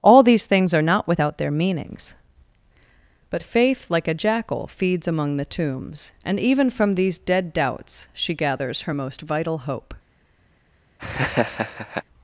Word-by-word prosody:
All 245 +6 +11
these 235 -4 +6
things 185 -3 +4
are 155 - +5
not 180 +7 +2
without 150 -3 +1
their - - -2
meanings. 165 +1 -3 1.2
But - - -4
Faith, 250 +2 +2
like 170 -1 0
a 160 - +1
jackal, 220 +6 -1
feeds 180 -3 -2
among 150 -4 -1
the 140 - -3
tombs, 145 -2 -6
and 195 +3 -1
even 265 +2 +3
from 210 -5 +1
these 185 -1 +1
dead 180 -3 0
doubts - - -3
she 175 - -1
gathers 140 -5 -2
her 160 - -4
most 140 -1 -5
vital 160 +1 -2
hope. 135 - -8
170 Hz, 140 wpm, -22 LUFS, 150-200 Hz, 1.2 s, All